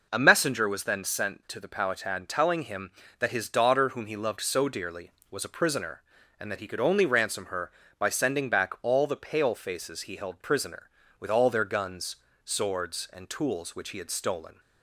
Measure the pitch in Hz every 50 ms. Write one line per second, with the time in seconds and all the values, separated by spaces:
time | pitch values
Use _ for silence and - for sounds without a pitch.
0 | _ _ - 117 131 175 208 - - 147 123 110 110 104 101 98 - - 104 98
1 | 95 - - - 107 98 90 - _ - - 107 95 101 - 107 101 95 92 -
2 | - 101 95 92 90 - - - 156 175 175 165 143 113 104 95 95 92 _ -
3 | - - - _ 120 113 117 120 104 - - 120 117 123 131 135 135 127 - 123
4 | 110 104 110 104 107 110 101 - - - - 131 139 139 123 107 90 87 85 85
5 | 87 - _ _ - _ - 98 - - - - 175 165 143 120 92 80 67 -
6 | _ _ _ _ - _ _ _ - 104 98 - 107 98 - 104 117 160 190 202
7 | 190 147 123 117 110 101 - 107 92 - 95 90 87 - _ - - - _ _
8 | 104 104 - - 127 131 139 143 139 120 104 98 95 - - - - 120 127 135
9 | 147 139 139 - - - - 156 147 123 104 - - 98 90 82 - - 85 -
10 | - - 95 - 101 95 90 _ - - 151 127 - 90 85 - - _ _ _
11 | _ _ _ _ 98 98 107 117 127 127 117 110 107 95 107 104 98 92 90 90
12 | - - - _ _ _ _ _ _ - - - 110 101 95 90 87 85 - -
13 | - - - 92 92 - - - 156 139 101 85 85 - - 90 85 - - 98
14 | 85 - - - - 113 95 82 80 82 - _ _ _ _ _